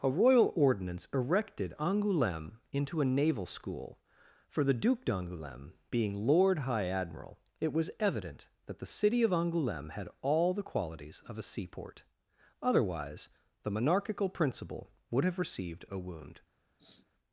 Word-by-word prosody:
A 135 - +4
royal 240 - +7
ordinance 95 - +2
erected 155 - 0
Angoulême 150 - +1 0.2
into 140 +3 -1
a 130 -2 +3
naval 140 - +2
school; - - -8 0.5
for - - +1
the 135 0 +4
Duc 240 - +1
d'Angoulême, 80 - -5 0.2
being 110 -4 +1
lord 155 - +4
high 120 -8 -1
admiral, 90 -3 -5 0.2
it 160 - -1
was 160 +2 +1
evident 110 - -2 0.2
that - - -9
the - - -5
city 225 +3 +3
of 225 - +4
Angoulême 160 - 0
had 100 +1 -7
all 160 +6 +3
the 200 +1 -3
qualities 80 - -6
of - - -10
a - - -5
seaport; - - -7 0.6
otherwise - - +1 0.4
the 105 - -3
monarchical 190 - +1
principle 155 -8 -3 0.2
would 135 +6 +3
have 185 0 0
received 95 - -4
a 95 - -5
wound. 85 -5 -11
135 Hz, 140 wpm, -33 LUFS, -, 0.6 s, royal